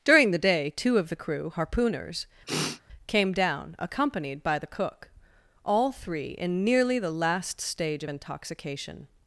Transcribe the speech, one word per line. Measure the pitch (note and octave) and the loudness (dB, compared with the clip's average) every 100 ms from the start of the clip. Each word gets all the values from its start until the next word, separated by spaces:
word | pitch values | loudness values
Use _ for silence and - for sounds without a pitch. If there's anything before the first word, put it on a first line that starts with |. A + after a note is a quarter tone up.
During | - D#4 A3+ | 8 8 8
the | E3+ | 4
day | G3 E3+ C#3+ | 4 2 0
two | - B3 A#3 | -2 2 2
of | D#3+ | 0
the | |
crew | E3 - D3 D3+ | -6 -4 -4 -4
(harpooners) | E3+ D#3 - A#3+ D#3+ - E3 - _ - - D3 - _ - - | -4 -2 2 2 0 -6 -10 -12 _ -6 -4 -2 -6 _ -18 0
came | G#3+ F#3+ | 2 2
down, | F#3 F3+ C#3+ - E3 | 2 0 0 -8 -8
accompanied | F3 - C#4+ G3+ C#3+ C#3 | -6 -2 -2 -2 -6 -4
by | E3 D3+ | -2 -2
the | - | -4
cook, | - F#3 - - - - _ _ _ | -4 -4 -6 -20 -20 -20 _ _ _
all | - G#3 C4 | 0 2 2
three | B3 - D#3+ B2+ - | -2 -6 -6 -6 -4
in | F3 F3+ | -2 0
nearly | G#3 B3+ B3 B3+ | 4 4 4 2
the | F3+ | 0
last | D#3+ E3 F3+ F3+ - | 0 0 0 -2 -8
stage | - - D#3+ D3+ | -8 -4 -2 -2
of | D3+ | -6
intoxication. | C#3+ - C#3+ - D#3+ D3+ C#3 - - C#3+ _ | -8 -10 -10 -10 -10 -8 -8 -10 -14 -18 _